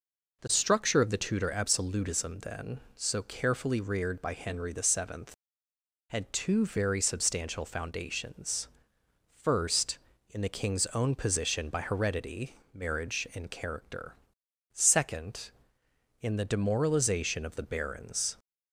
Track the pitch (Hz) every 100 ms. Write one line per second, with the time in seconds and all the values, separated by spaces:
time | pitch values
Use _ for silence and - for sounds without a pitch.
0 | _ _ _ _ - - - 214 - 156
1 | 107 101 - 104 92 101 104 - 92 101
2 | 92 - 85 92 104 104 107 127 - -
3 | - 107 - - 127 123 135 123 98 98
4 | 90 90 80 - 98 90 87 82 - -
5 | 90 87 92 - _ _ _ _ _ _
6 | _ 117 95 - - 208 214 - 98 98
7 | - 90 - 90 82 - 78 87 82 92
8 | - - - - - - - - _ _
9 | _ _ _ _ - 117 85 - - -
10 | _ _ _ 107 98 - 104 95 - 117
11 | 127 135 113 82 - - 78 82 - 98
12 | 104 85 - 90 127 - _ 98 87 78
13 | 82 - - - 87 - 87 78 - -
14 | - - _ _ _ _ _ - - 165
15 | - 82 85 - - - _ _ _ _
16 | _ _ 117 104 104 104 101 110 156 151
17 | 117 90 80 85 80 - 73 80 73 -
18 | - - - - _ _ _